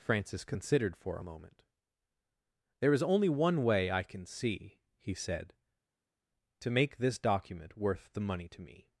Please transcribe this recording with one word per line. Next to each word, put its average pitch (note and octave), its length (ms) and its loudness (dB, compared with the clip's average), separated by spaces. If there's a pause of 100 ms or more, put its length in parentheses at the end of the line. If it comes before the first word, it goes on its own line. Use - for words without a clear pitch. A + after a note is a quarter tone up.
Francis G2+ 420 -2
considered G#2+ 540 0
for F2 200 -6
a F#2 60 -10
moment. E2 420 -16 (1160)
"There C#3+ 140 4
is B2 80 2
only F#3+ 260 4
one D#3 360 2
way F#2+ 280 4
I F#2 100 0
can F#2 240 -10
see," - 540 -6 (160)
he - 180 -6
said, E2+ 380 -6 (1080)
"to B2+ 100 -4
make C3 280 2
this B2 200 2
document F#2+ 600 0
worth G2+ 340 0
the G#2 160 -2
money F2 220 -4
to - 120 -16
me. - 280 -18 (100)